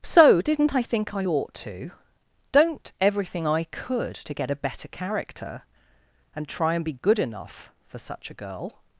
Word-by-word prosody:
So 305 - +9
didn't 300 +5 +2
I 260 - +3
think 220 -3 -2
I 195 -2 -2
ought 160 -6 -1
to - - -9 0.6
don't 305 +1 +4
everything 190 -4 +1
I 155 +2 +2
could 245 +9 -5
to 145 - -8
get - - -4
a 140 - 0
better 140 -1 -6
character, 195 +4 -6 0.7
and 150 -1 -7
try 165 +1 0
and 170 -1 -1
be 155 -5 -5
good 215 +3 +4
enough 115 - -6 0.2
for - - -12
such - - -9
a - - -14
girl? - - -10
185 Hz, 175 wpm, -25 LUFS, 160-240 Hz, 0.7 s, So